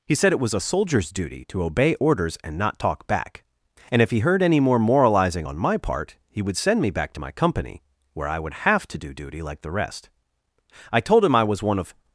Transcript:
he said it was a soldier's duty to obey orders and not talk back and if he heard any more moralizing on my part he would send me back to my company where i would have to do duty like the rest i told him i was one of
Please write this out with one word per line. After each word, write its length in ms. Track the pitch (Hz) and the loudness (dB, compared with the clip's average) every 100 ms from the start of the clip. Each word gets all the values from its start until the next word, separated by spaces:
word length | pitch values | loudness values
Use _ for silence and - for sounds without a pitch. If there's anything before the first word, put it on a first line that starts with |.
he 100 | - | -2
said 160 | 151 196 | 2 2
it 80 | 165 | 2
was 140 | 117 | 0
a 60 | 104 | -2
soldier's 520 | - 180 202 131 85 | -2 -2 2 0 0
duty 340 | - 78 64 | -6 -8 -8
to 180 | - 95 | -8 -4
obey 320 | 85 78 151 | -2 0 0
orders 420 | - 147 139 82 - | 2 0 2 -2 -6
and 140 | 85 78 | -10 -4
not 220 | 104 - | -4 -2
talk 280 | 101 76 - | -4 -4 -4
back 360 | 101 - - _ _ _ _ - | -4 -4 -16 _ _ _ _ -2
and 100 | 120 | 2
if 100 | 113 | 2
he 80 | 117 | 2
heard 220 | 139 190 | 0 2
any 180 | 175 156 | 4 4
more 200 | 131 120 | 4 4
moralizing 680 | 110 139 123 101 92 85 | 4 4 4 4 2 -2
on 140 | 73 73 | -8 -4
my 200 | 135 214 | -4 -2
part 380 | - 65 78 - _ | -4 -6 -8 -14 _
he 100 | - | -6
would 160 | 101 92 | -4 -2
send 240 | 190 226 | 0 2
me 100 | 117 | 0
back 200 | 78 76 | -2 -6
to 100 | - | -8
my 140 | 69 | -12
company 520 | - 170 - 62 50 _ _ _ | -2 0 0 -8 -14 _ _ _
where 140 | 78 73 | -8 -4
i 120 | 80 | -4
would 260 | 78 - 196 | -6 -2 0
have 220 | 208 - | 0 -2
to 100 | 78 | -12
do 160 | 76 | -10
duty 300 | 67 71 78 | -12 -12 -10
like 180 | 78 73 | -10 -10
the 100 | 78 | -6
rest 380 | 95 85 - _ _ _ _ _ _ _ - - | -6 -6 -8 _ _ _ _ _ _ _ -20 -2
i 80 | 117 | -2
told 240 | - 226 | 4 4
him 120 | 196 120 | 6 4
i 80 | |
was 200 | 107 101 | 2 0
one 160 | 104 98 | 0 0
of 160 | 85 - _ | -2 -12 _